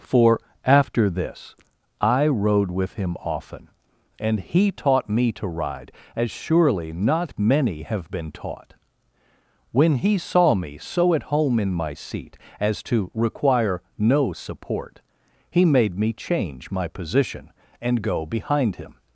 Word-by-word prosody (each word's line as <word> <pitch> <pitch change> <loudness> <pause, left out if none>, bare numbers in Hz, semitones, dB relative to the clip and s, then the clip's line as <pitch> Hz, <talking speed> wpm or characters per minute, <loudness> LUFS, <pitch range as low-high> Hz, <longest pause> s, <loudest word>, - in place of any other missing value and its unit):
For, 115 -2 +5 0.3
after 130 -5 +5
this, 90 0 -7 0.5
I 125 +7 +4
rode 105 -7 +2
with 95 +1 -3
him 90 -3 -3
often, - - -7 0.5
and 110 0 0
he 190 - +2
taught 130 - +1
me 115 +3 +2
to 100 - -6
ride 80 -3 -6 0.2
as 115 -1 -1
surely 140 - +2
not 145 - -1
many 110 - +2
have 95 -5 -5
been 85 -5 -6
taught. - - -10 1.0
When 145 +3 +4
he 205 +9 +2
saw 175 -2 +4
me 75 -7 -4
so 175 - +1
at 155 - -2
home 145 -6 +2
in 100 -3 -1
my 80 -4 -3
seat - - -10 0.2
as 105 0 -1
to 105 -7 -1
require 115 -4 +1 0.2
no 130 +5 +3
support, - - -8 0.5
he 180 - +4
made 125 - +4
me 110 +2 0
change 95 - -4
my 95 -2 -2
position, 95 - -2 0.3
and 120 -2 -1
go 80 - -1
behind 115 - -1
him. - - -14
115 Hz, 145 wpm, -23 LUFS, 95-140 Hz, 1.0 s, For